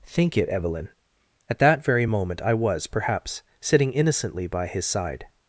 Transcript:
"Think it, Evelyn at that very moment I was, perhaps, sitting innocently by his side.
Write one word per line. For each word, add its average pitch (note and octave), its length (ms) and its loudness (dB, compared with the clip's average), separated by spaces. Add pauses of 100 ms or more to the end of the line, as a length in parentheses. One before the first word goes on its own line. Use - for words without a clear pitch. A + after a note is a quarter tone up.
"Think E3+ 320 0
it, F#2+ 120 2
Evelyn E2+ 400 -2 (600)
at - 80 -6
that D3 240 4
very A#2+ 220 2
moment F#2+ 380 -2
I A2+ 120 2
was, G#2+ 320 0
perhaps, - 560 -4 (180)
sitting C#3 320 2
innocently F#2+ 540 0
by F2 220 -4
his - 180 -6
side. E2+ 400 -4 (240)